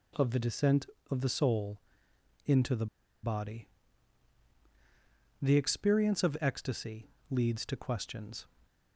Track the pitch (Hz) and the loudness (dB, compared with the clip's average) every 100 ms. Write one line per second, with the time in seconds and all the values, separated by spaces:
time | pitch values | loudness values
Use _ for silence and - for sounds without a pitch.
0 | _ - 127 120 117 - 139 139 - _ | _ 0 2 2 -2 2 4 4 0 _
1 | _ 131 127 - 135 110 104 104 _ _ | _ -2 -2 2 2 2 -2 -10 _ _
2 | _ _ _ _ - 135 123 117 110 _ | _ _ _ _ 2 4 4 0 -2 _
3 | _ _ 117 107 104 113 - _ _ _ | _ _ -4 -4 -6 -10 -14 _ _ _
4 | _ _ _ _ _ _ _ _ _ _ | _ _ _ _ _ _ _ _ _ _
5 | _ _ _ _ 139 143 139 - 202 214 | _ _ _ _ 2 2 2 -2 2 2
6 | 214 202 175 139 143 - - 117 117 110 | 2 2 0 0 -2 -2 -6 -6 -8 -12
7 | 107 _ _ 127 117 113 - 131 - 117 | -16 _ _ 0 2 0 -6 -8 -4 -6
8 | - 113 107 107 - _ _ _ _ | -6 -10 -10 -12 -16 _ _ _ _